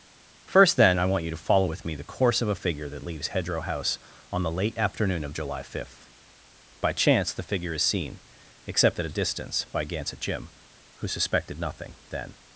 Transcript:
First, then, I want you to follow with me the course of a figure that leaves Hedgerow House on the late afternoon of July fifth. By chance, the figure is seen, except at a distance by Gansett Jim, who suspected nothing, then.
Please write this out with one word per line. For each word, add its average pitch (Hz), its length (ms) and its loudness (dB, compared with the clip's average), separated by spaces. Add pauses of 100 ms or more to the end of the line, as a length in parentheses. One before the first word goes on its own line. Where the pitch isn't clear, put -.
(460)
First, 190 320 6
then, 92 220 8
I 90 60 4
want 92 180 2
you 80 80 -2
to 82 40 -4
follow 98 300 4
with 80 220 -2
me 80 100 -2
the 71 80 -8
course - 380 0
of 110 80 0
a 101 60 0
figure 73 360 -2
that 69 140 -8
leaves 80 240 -6
Hedgerow 87 340 -2
House 78 380 -2 (320)
on 92 120 0
the 82 80 0
late 98 260 0
afternoon 95 460 0
of 71 100 -6
July 69 280 -4
fifth. - 480 -10 (720)
By 82 140 0
chance, 107 380 4
the - 120 -6
figure 85 300 -2
is 78 100 -2
seen, 90 360 -2 (460)
except - 320 2
at 82 80 -2
a 78 40 -4
distance - 600 -4
by 78 140 -2
Gansett 78 340 -6
Jim, 67 300 -6 (460)
who 101 120 -6
suspected - 520 -2
nothing, - 340 -8 (160)
then. 65 240 -8 (220)